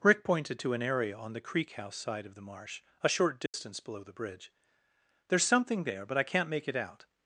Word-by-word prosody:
Rick 210 Hz, 0 st, +9 dB
pointed 165 Hz, -6 st, +1 dB
to 130 Hz, -3 st, 0 dB
an 120 Hz, -, -1 dB
area 120 Hz, -5 st, 0 dB
on 110 Hz, +1 st, -10 dB
the 115 Hz, -, -7 dB
Creek 165 Hz, -2 st, -2 dB
House 100 Hz, -1 st, -10 dB
side 105 Hz, -3 st, -5 dB
of 100 Hz, -, -16 dB
the 100 Hz, -, -18 dB
marsh, 100 Hz, -1 st, -11 dB, 0.2 s
a -, -, +6 dB
short -, -, +3 dB
distance -, -, -6 dB
below 100 Hz, -2 st, -11 dB
the 100 Hz, +1 st, -19 dB
bridge. 90 Hz, -2 st, -9 dB, 0.8 s
"There's 180 Hz, -2 st, +5 dB
something 240 Hz, -5 st, +4 dB
there, 100 Hz, -8 st, -5 dB
but 135 Hz, -, -2 dB
I 135 Hz, -, +6 dB
can't 180 Hz, +2 st, +1 dB
make 150 Hz, -1 st, -3 dB
it 140 Hz, -, -2 dB
out." 125 Hz, -3 st, -4 dB
125 Hz, 230 wpm, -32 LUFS, 100-170 Hz, 0.8 s, Rick